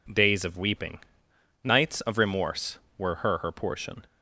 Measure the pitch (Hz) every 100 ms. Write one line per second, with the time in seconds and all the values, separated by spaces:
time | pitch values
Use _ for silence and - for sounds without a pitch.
0 | - 104 104 101 87 87 101 101 80 80
1 | - _ _ _ _ _ 127 123 156 -
2 | - 110 104 95 80 - - - _ -
3 | 92 85 110 87 85 - 98 - - -
4 | - _